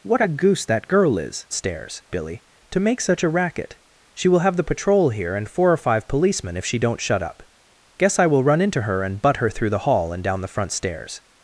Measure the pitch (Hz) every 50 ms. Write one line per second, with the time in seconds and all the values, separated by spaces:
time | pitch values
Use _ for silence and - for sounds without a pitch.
0 | _ 196 220 254 226 185 151 139 175 196 190 - - - 113 110 - - 180 202
1 | 196 156 110 87 73 58 - - - _ - - - 98 85 - 58 - - -
2 | _ _ - 90 78 80 85 - _ _ _ _ _ _ - 185 196 220 247 -
3 | - - 180 - - 160 156 175 180 170 - - - - - _ _ _ _ _
4 | _ _ _ - - 180 180 175 170 190 180 175 170 - 147 - - 196 202 202
5 | 180 135 107 104 87 85 92 101 107 - - - 180 180 170 - - 131 113 110
6 | - - 143 139 175 202 196 - - 90 85 90 - - - 117 120 120 113 -
7 | - - 113 95 85 78 - - - _ _ _ _ _ _ _ _ _ _ -
8 | 180 202 - - 185 165 143 135 127 143 147 160 190 208 - 143 107 104 95 95
9 | 95 95 98 101 - 143 139 - 127 107 - - 117 104 104 98 - 139 127 101
10 | 85 82 85 92 92 98 95 95 92 92 - - 101 82 - - - 95 82 65
11 | 55 - - - _ _ _ _